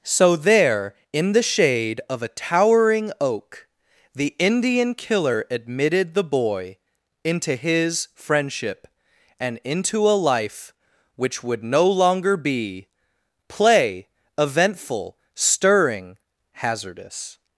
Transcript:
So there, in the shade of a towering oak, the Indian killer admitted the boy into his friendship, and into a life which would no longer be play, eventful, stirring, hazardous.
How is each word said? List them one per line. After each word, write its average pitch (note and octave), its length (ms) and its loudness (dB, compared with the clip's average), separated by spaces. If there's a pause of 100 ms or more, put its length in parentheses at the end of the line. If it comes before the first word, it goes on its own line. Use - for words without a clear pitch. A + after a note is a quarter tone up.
So F3+ 320 4
there, D3 600 2 (180)
in F3 200 0
the A3+ 100 4
shade A#2 640 0
of A#2+ 140 -6
a A#2 40 -6
towering A3 840 2 (100)
oak, B2 460 -4 (480)
the C#3+ 240 -4
Indian A#3+ 560 0
killer C#3+ 560 -2
admitted C#3 640 -2
the G3+ 100 0
boy G#2+ 540 -4 (460)
into E3 320 -2
his E3 600 -2
friendship, C#3 720 -4 (520)
and A#2+ 240 -6
into F#3+ 440 0
a G#3 100 4
life B2+ 560 -2 (420)
which B2+ 280 -4
would A#2+ 200 -4
no C#3 240 2
longer F#3 480 2
be A#2+ 520 -6 (600)
play, C#3+ 600 2 (300)
eventful, D3 800 -2 (180)
stirring, B2 840 0 (360)
hazardous. G2+ 840 -8 (180)